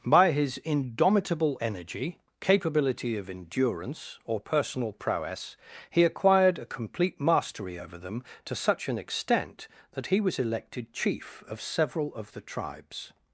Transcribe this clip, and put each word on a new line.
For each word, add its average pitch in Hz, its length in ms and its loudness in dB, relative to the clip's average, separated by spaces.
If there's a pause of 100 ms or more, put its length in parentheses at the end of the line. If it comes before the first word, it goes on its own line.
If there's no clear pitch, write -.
By 165 260 8
his 143 260 0
indomitable 156 1000 2
energy, 107 600 -6 (180)
capability 143 760 2
of 98 120 -6
endurance, 92 960 -4
or 110 140 -2
personal 123 560 -2
prowess 87 640 -4 (320)
he 170 140 4
acquired 185 560 4
a 123 80 -12
complete 170 520 -4
mastery 131 600 0
over 87 200 -12
them 92 240 -6 (220)
to - 120 -6
such - 340 0
an 120 80 -2
extent - 720 -4 (240)
that 127 140 -6
he 202 120 2
was 196 180 -2
elected 117 540 -4
chief - 560 -4
of 120 140 -10
several 151 520 -2
of 110 200 -10
the 107 80 -10
tribes. - 720 -10 (200)